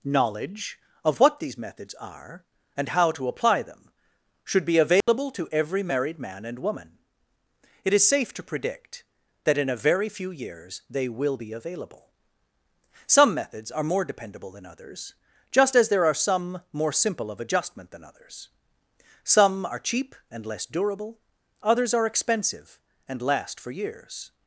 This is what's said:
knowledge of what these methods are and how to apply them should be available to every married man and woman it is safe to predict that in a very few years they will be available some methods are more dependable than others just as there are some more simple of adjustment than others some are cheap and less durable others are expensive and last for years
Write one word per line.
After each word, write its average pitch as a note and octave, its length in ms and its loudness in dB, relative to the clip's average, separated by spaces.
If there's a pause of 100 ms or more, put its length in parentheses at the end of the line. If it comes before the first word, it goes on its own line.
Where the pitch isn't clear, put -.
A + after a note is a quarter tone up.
knowledge C#3 760 -2 (260)
of D3+ 140 2
what C#4+ 200 6
these C3+ 200 -8
methods G2+ 360 -12
are F#2+ 480 -14 (320)
and C#3+ 140 -4
how F3 220 4
to C#3 160 -4
apply F3+ 340 2
them - 300 -16 (520)
should F3+ 220 0
be E3 140 6
available G#3 500 4
to F#3 220 -6
every D#3+ 320 0
married D3+ 340 -2
man G2+ 260 -10
and A#2+ 140 -8
woman C3 360 -6 (920)
it F#3+ 80 4
is G3+ 140 6
safe C#4 260 2
to - 100 -10
predict - 600 -8 (400)
that D3 160 4
in C3+ 100 0
a B2+ 60 0
very E3+ 340 2
few F#3+ 220 -8
years F#2 580 -12
they C3 180 -2
will C3 300 -2
be A2 160 -10
available C#3 600 -10 (960)
some C4+ 260 6
methods A2 380 -8
are D3+ 120 -4
more F3 220 0
dependable G#2 460 -12
than F#2+ 140 -16
others - 500 -16 (360)
just C4 240 4
as A3+ 160 6
there F#3+ 160 4
are D#3 80 6
some F3+ 480 -2 (100)
more D3+ 200 0
simple B2 400 -2
of G2 80 -10
adjustment A#2 500 -4
than E2+ 140 -16
others - 460 -20 (720)
some F#3+ 420 4
are A#2+ 140 -6
cheap - 340 -4 (160)
and A2+ 160 -10
less G#2+ 220 -6
durable G3+ 500 -4 (460)
others A3+ 280 4
are A3+ 140 2
expensive A3 760 -4 (280)
and B2+ 120 -6
last B2+ 400 0
for B2+ 120 -10
years - 580 -10 (160)